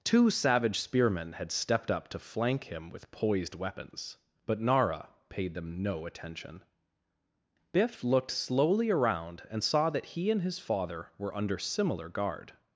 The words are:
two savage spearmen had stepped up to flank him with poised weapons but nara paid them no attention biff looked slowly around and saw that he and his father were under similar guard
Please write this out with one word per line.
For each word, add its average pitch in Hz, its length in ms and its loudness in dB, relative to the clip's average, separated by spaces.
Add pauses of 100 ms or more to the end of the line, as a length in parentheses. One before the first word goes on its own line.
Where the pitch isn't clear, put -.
two 233 260 8
savage 123 500 4
spearmen 95 560 2
had 85 180 -6
stepped - 400 0
up 85 180 0
to - 100 -8
flank 123 460 -2
him 82 240 -10
with - 220 -16
poised 101 440 0
weapons - 600 -10 (300)
but 110 140 0
nara 113 500 0 (180)
paid 90 280 -6
them 85 280 -6
no 87 240 -2
attention 82 560 -12 (1080)
biff 220 320 2
looked 127 260 2
slowly 175 600 2
around 90 600 2
and 107 140 -2
saw 156 260 2
that - 240 -6
he 180 160 0
and 214 120 0
his 180 160 -4
father 87 600 -4
were 101 160 -6
under 98 240 -2
similar 95 500 -2
guard 90 440 -4 (240)